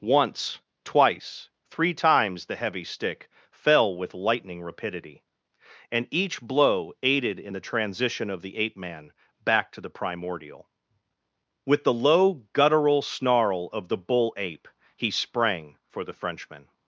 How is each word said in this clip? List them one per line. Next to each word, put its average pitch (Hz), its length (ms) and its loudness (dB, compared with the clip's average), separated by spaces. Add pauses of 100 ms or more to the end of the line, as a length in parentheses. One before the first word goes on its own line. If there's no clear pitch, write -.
Once, 120 560 2 (260)
twice, - 640 2 (140)
three 170 300 -2
times 127 540 2
the 101 80 -6
heavy 95 280 -4
stick - 460 -8 (220)
fell 120 440 4
with 90 200 -6
lightning 95 480 -2
rapidity, 85 580 -10 (720)
and 120 180 -2
each 185 320 -4
blow 117 500 2 (120)
aided 127 360 0
in 95 140 -10
the 95 80 -6
transition 110 720 -4
of 92 120 -6
the 95 160 -12
ape 110 200 -4
man 82 340 -12 (320)
back 110 300 0
to - 80 -14
the 90 80 -10
primordial. 87 800 -8 (960)
With 143 180 2
the 135 100 4
low, 151 600 2
guttural 147 480 4
snarl 110 720 0
of 98 160 -8
the 110 80 0
bull 117 400 0
ape 92 320 -10 (260)
he 113 160 -4
sprang 92 640 -2 (100)
for 95 200 -8
the 87 80 -12
Frenchman. 80 560 -10 (180)